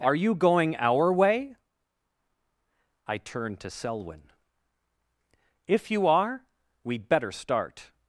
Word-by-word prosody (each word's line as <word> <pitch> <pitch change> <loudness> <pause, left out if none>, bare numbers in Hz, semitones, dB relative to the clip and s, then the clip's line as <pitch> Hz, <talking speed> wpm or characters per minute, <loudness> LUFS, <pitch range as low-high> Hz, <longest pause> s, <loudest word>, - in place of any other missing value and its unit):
Are 130 +3 +3
you 210 +9 +1
going 175 -2 +3
our 125 +10 +3
way?" 220 +8 +2 1.5
I - - -4
turned 115 -5 -9
to 100 - -12
Selwyn. 90 -8 -10 1.3
"If 215 +5 0
you 205 -3 +1
are, 220 +12 +2 0.4
we'd 120 -4 -7
better - - +1
start." - - -5
160 Hz, 110 wpm, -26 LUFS, -, 1.5 s, Are